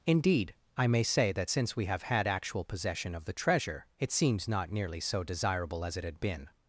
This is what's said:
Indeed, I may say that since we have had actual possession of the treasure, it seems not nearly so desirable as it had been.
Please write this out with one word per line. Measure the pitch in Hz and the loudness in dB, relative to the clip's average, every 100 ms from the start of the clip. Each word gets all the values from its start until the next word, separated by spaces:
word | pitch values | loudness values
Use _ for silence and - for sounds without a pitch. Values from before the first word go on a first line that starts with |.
| - | 4
Indeed, | 165 175 160 87 - _ - | 4 6 4 0 -8 _ 0
I | 123 | 4
may | 120 | 4
say | 110 - 107 | 4 2 2
that | 92 90 | 0 -2
since | 139 117 - | 0 -2 -2
we | 98 | -2
have | 92 | -2
had | - 113 101 | 0 0 2
actual | 95 - 101 | -2 -2 -4
possession | 85 98 98 85 95 | -4 -4 -4 -4 -6
of | 85 78 | -6 -8
the | |
treasure, | - - 175 - - - _ | -2 2 2 0 -8 -14 _
it | 135 | -2
seems | - 147 107 110 | 2 2 2 0
not | 104 87 | -2 0
nearly | 104 95 85 | -2 -4 -4
so | - 101 87 | -4 -4 -2
desirable | 87 104 92 82 85 | -2 0 0 -2 -4
as | 87 85 | -4 -4
it | 85 | -6
had | 76 | -4
been. | 107 73 69 _ | -4 -4 -10 _